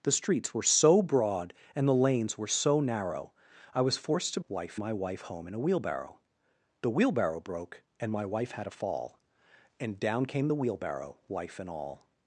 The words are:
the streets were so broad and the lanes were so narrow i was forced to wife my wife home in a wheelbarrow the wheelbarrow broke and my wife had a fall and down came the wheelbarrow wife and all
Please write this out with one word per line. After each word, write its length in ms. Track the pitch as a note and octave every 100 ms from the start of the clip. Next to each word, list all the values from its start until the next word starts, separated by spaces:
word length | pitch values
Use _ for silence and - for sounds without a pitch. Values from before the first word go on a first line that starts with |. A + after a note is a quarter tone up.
the 80 | -
streets 400 | - - D3+ -
were 120 | A2+
so 400 | - - D#3 G3
broad 500 | F3+ C3+ G#2+ F#2+ F2 - -
and 120 | - C#3
the 140 | C3
lanes 340 | C3 B2+ A2 -
were 100 | G#2
so 320 | - D3 D3
narrow 540 | C3+ A2+ F#2 C#2+ - _ _ - -
i 60 | C3
was 160 | C3 -
forced 360 | - E3 -
to 60 | - -
wife 320 | F#2 E2+
my 160 | - G#2+
wife 300 | G#2+ F#2 F#2+
home 260 | - F2 E2+
in 60 |
a 60 | G#2+
wheelbarrow 600 | D3+ F3+ F#2+ C2+ C2+ - _ _ _ _ _ _
the 80 | B2
wheelbarrow 520 | B2 B3+ C3+ F2+ D#2+
broke 420 | - F2 F2 - _ _
and 120 | A2+
my 140 | G#2+
wife 280 | G#2 A2 B2
had 120 | -
a 60 | G2+
fall 480 | - G2+ C#2 A#1+ _ _ _ _ - _ _
and 200 | A#2 G2
down 260 | A2 A#2
came 240 | C3 C#3+ D3
the 80 | D3+
wheelbarrow 600 | B2 F#2+ F2 C#2 C#2+ - -
wife 320 | F#2 F2 -
and 80 | F#2
all 400 | D#2+ C#2+ C2+ _ _